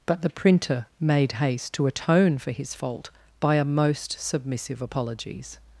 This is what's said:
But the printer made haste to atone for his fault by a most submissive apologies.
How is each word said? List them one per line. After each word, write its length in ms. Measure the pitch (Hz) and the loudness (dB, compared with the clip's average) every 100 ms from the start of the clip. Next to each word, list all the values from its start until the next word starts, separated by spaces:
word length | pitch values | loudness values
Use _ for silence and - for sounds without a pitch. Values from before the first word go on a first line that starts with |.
But 160 | - 170 | 0 0
the 80 | 175 | -2
printer 580 | - 196 180 - 127 117 _ | 2 6 6 4 -4 -4 _
made 340 | 156 143 135 | 2 4 2
haste 400 | 110 143 123 - | 2 -2 -2 -6
to 140 | - 139 | -2 -2
atone 500 | - - 170 190 139 | 0 2 4 4 0
for 140 | - | -6
his 220 | 120 139 | -8 -10
fault 380 | - 131 120 - _ _ _ | -8 -8 -8 -14 _ _ _
by 160 | 147 | 2
a 100 | 151 | 4
most 540 | 143 147 151 147 - - | 2 2 2 0 -6 -10
submissive 600 | - 151 131 123 - 123 | -6 -6 -4 -8 -8 -8
apologies. 800 | 123 139 117 113 - 127 127 - - - | -6 -4 -4 -8 -10 -12 -14 -20 -20 -20